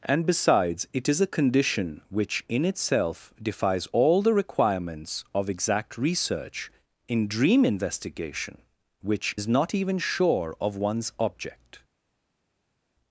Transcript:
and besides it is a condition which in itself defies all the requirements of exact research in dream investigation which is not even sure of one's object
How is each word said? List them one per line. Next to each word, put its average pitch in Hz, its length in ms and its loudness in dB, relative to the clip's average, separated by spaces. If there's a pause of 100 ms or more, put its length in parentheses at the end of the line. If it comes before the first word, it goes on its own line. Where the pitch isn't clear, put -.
and 156 220 0
besides 104 680 2
it 131 140 0
is 147 140 2
a 190 60 2
condition 120 800 0
which 101 400 -2
in 127 160 0
itself 107 760 -2
defies 98 500 -2
all 156 320 4
the 226 100 4
requirements 90 920 -2 (100)
of 101 140 0
exact 101 480 -2
research 117 760 -4 (380)
in 113 180 2
dream 156 380 4
investigation 87 960 -4 (420)
which 101 340 -2
is 104 140 -6
not 135 240 2
even 190 240 0
sure 113 640 0
of 101 160 -2
one's 107 420 -2
object - 600 -6 (1300)